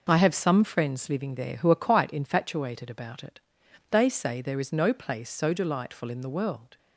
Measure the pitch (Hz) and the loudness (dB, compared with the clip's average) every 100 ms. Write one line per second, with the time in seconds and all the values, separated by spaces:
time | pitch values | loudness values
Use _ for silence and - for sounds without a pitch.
0 | - 165 185 - 180 190 214 - 147 131 | 4 6 6 4 4 4 4 0 -2 -4
1 | - 139 139 131 127 - 170 165 - 220 | -4 -4 -4 -8 -8 0 4 4 4 2
2 | - 151 139 175 - 165 131 120 117 113 | 2 -4 0 -2 -2 -6 -6 -8 -12 -10
3 | 117 123 - - _ _ _ _ _ 214 | -12 -12 -16 -20 _ _ _ _ _ 4
4 | 262 - 135 123 127 135 135 156 180 262 | 4 0 -4 -4 -4 -4 -2 0 0 0
5 | - 113 120 - 156 175 175 139 123 - | -6 -8 -8 -4 -2 0 -2 -4 -6 -10
6 | 120 123 131 151 214 117 117 _ _ | -8 -8 -6 -4 -4 -6 _ _ _